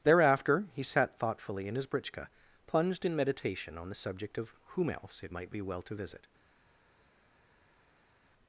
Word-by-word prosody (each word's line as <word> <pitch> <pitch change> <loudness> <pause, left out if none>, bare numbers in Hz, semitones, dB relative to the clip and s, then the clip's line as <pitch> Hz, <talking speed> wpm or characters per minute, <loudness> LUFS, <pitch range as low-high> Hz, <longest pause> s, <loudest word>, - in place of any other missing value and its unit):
Thereafter 150 +2 +8
he 140 - -5
sat 135 - +3
thoughtfully 105 -4 -3
in 105 - -5
his 135 +1 -1
britchka - - -4 0.4
plunged 175 +3 +2
in 175 -3 +2
meditation 135 - -1
on 85 +2 -10
the 100 - -7
subject 100 +1 -4
of 115 0 -6
whom 180 -4 0
else - - -5
it - - -11
might 90 0 -8
be 105 - -6
well 95 -2 -5
to 105 - -9
visit. 100 -4 -8
115 Hz, 155 wpm, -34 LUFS, 95-150 Hz, 0.4 s, Thereafter